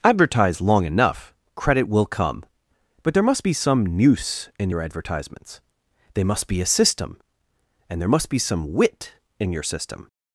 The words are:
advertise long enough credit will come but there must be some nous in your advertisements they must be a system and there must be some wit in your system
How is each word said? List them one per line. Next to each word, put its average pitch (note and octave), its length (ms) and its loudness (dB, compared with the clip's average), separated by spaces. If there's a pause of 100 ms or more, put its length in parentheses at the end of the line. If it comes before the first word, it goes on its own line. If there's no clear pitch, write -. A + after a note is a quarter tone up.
advertise B2+ 580 2
long G2 220 4
enough E2+ 480 -2 (220)
credit C3+ 340 0
will G#2 200 2
come - 360 -4 (600)
but D#3+ 100 -2
there F#3+ 100 2
must C4 220 0
be F#3+ 100 0
some A#2 440 0
nous - 520 2 (120)
in F#2+ 100 0
your E2+ 140 -2
advertisements - 800 -8 (540)
they G2 80 0
must G2+ 240 -2
be F2+ 120 -2
a F2+ 60 -2
system - 520 0 (720)
and E2+ 120 -6
there F#2 80 0
must D3+ 180 2
be C3+ 100 -4
some D#2+ 360 -4
wit - 400 -2 (260)
in F#2 140 -2
your D2+ 100 -6
system - 480 -10 (220)